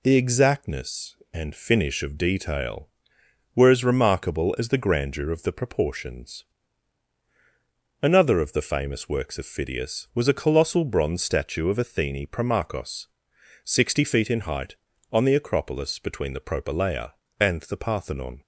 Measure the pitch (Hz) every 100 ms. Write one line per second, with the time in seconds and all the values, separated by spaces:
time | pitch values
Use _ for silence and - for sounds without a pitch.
0 | 131 131 127 123 135 143 - 69 - -
1 | - _ _ 82 76 - - 117 73 -
2 | 73 73 90 95 - 71 60 52 - _
3 | _ _ _ _ _ - 127 127 123 123
4 | 113 92 - 80 87 - 117 131 104 78
5 | 69 71 73 82 98 - - - 78 -
6 | 65 62 62 - _ _ _ _ _ _
7 | _ _ _ _ _ _ _ _ _ _
8 | 143 185 151 90 73 76 - 73 71 69
9 | - 69 64 - - - 67 64 65 -
10 | - 120 120 139 156 156 160 175 151 95
11 | 76 87 - 80 71 - 82 104 120 -
12 | 71 69 71 - 123 110 - 65 - -
13 | - _ _ _ _ - - - 123 -
14 | 143 117 107 117 85 69 65 - _ _
15 | _ 113 131 143 - 82 - 65 67 -
16 | - - 69 67 - 73 - 76 95 67
17 | 57 _ _ _ 101 82 - - - 104
18 | - 71 64 64